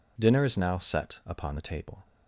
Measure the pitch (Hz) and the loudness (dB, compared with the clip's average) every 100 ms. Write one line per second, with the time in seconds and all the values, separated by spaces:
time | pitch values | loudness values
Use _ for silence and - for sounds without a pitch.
0 | _ - 110 131 139 - 90 90 - 78 | _ 2 4 6 4 2 0 0 0 -2
1 | - - - 85 76 73 - 78 - - | -4 -14 -10 -8 -6 -6 -6 -8 -8 -16
2 | - _ | -20 _